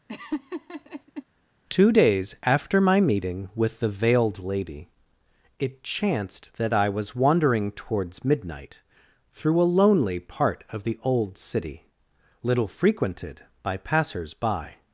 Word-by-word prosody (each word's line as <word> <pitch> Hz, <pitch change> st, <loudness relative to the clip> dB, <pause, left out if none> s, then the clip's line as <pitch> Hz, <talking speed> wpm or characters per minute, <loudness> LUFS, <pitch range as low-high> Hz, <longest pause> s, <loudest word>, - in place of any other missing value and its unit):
Two 205 Hz, +4 st, +6 dB
days 100 Hz, -, +4 dB
after 145 Hz, +9 st, +3 dB
my 195 Hz, +1 st, +5 dB
meeting 95 Hz, -, -1 dB
with 115 Hz, -1 st, -2 dB
the 115 Hz, -, 0 dB
veiled 110 Hz, 0 st, +2 dB
lady 95 Hz, -6 st, -6 dB, 0.7 s
it 135 Hz, 0 st, -5 dB
chanced 165 Hz, -, -3 dB
that 115 Hz, 0 st, -2 dB
I 100 Hz, -2 st, +3 dB
was 105 Hz, +3 st, -5 dB
wandering 130 Hz, -7 st, +3 dB
towards 100 Hz, -4 st, -6 dB
midnight 90 Hz, -, -3 dB, 0.5 s
through 160 Hz, +3 st, +1 dB
a 175 Hz, 0 st, +4 dB
lonely 185 Hz, -, +4 dB
part 90 Hz, -, -2 dB
of 110 Hz, -2 st, -9 dB
the 115 Hz, -1 st, -3 dB
old 115 Hz, -7 st, -1 dB
city -, -, -4 dB, 0.6 s
little 120 Hz, -2 st, +1 dB
frequented 175 Hz, -, -1 dB, 0.2 s
by 95 Hz, -1 st, -4 dB
passers 145 Hz, -, -2 dB
by. -, -, -4 dB
115 Hz, 120 wpm, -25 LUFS, 95-150 Hz, 0.7 s, Two